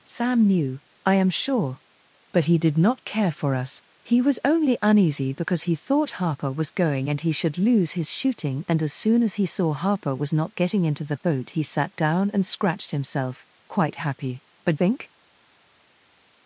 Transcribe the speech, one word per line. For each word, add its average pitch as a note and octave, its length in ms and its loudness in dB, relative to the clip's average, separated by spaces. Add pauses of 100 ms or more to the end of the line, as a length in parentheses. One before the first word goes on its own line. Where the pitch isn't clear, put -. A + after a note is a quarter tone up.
Sam A#3 440 2
knew, C#3+ 320 2 (260)
I F#3+ 100 4
am F#3+ 140 4
sure; F3 500 -2 (520)
but E3 140 2
he E3+ 120 4
did D#3+ 200 2
not G3+ 280 2
care G#3 260 0
for C#3 240 -2
us. B2+ 280 -6 (200)
He A#3+ 160 2
was B3+ 240 0
only D4 380 2
uneasy F3+ 500 4
because E3 320 -4
he E3+ 120 0
thought C#4+ 360 -2
Harper D3+ 400 -2
was D3+ 200 -2
going, C#3+ 360 0
and C#3+ 140 -2
he E3 100 0
should D3+ 260 -2
lose G3+ 340 2
his E3 200 -4
shooting; D3+ 560 -4
and D#3+ 140 2
as D#3 120 -2
soon A3+ 280 2
as A3 140 0
he G3+ 100 0
saw D#3+ 280 0
Harper D3+ 420 -2
was D3 180 -2
not D#3 220 -2
getting F3+ 300 0
into D#3 180 -2
the D3 160 -4
boat, C3+ 320 -2
he D#3+ 120 -2
sat - 320 -4
down F3 380 0
and G3 120 0
scratched - 460 -4
himself, C3+ 540 -4 (220)
quite D#3 280 -2
happy. C3 460 -6 (240)
But D#3+ 140 0
think? F#3+ 360 0 (1400)